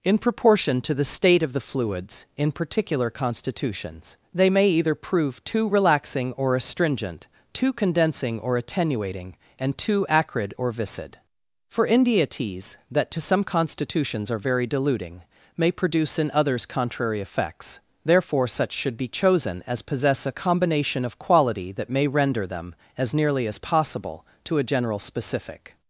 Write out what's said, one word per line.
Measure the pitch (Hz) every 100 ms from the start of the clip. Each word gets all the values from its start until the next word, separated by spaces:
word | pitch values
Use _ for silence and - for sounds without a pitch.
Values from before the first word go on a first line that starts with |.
In | 185 214
proportion | 247 - 233 214 - 127
to | -
the | 139
state | 139 - 185 175
of | 151
the | 127
fluids, | - 135 113 92 95 - -
in | - 147
particular | - 165 - - 143 120
constitutions, | - 127 117 - - 127 95 85 80 - - _
they | 175 190
may | 190 202
either | 165 160
prove | 147 - 180 147 123
too | - 220 220
relaxing | 202 190 147 - 139 127
or | 123 135
astringent, | 127 - - 165 127 98 82 - _ _
too | - 262
condensing | - 196 170 160 - 123 113
or | 127 123
attenuating, | - - 165 123 98 92 90 - _ _
and | 131 -
too | - 202 196
acrid | 156 151 123 101 -
or | 123
viscid; | 113 104 - 73 - _ _ _ _ _
for | -
India | 156 240 247 214
teas, | 143 - 113 92 - - _
that | 139 123
to | -
some | - 190
constitutions | 196 170 160 - 147 170 139 110 104
are | 113
very | 131 127 123
diluting, | 135 139 117 87 90 - _ _ -
may | 165
produce | - 175 160 156 -
in | 151
others | 147 143 123 -
contrary | 143 120 - 117 107
effects: | 98 - 87 - - - _ _ 151
therefore | 180 - 143 123
such | - 120
should | - 139 113
be | 123
chosen | - 190 180 101 90 -
as | 123
possess | - 135 139 135 139
a |
combination | - 185 175 170 156 143 -
of | 123 -
quality | - 170 131 104 90
that | 101 113
may | 135 143
render | 147 139 117
them, | 92 90 87 - _ -
as | 123
nearly | 151 151 139 110
as | 104
possible, | - 160 151 113 90 80 _ _
to | - 156
a |
general | 123 135 120 104
specific. | - - - 120 - 80 - _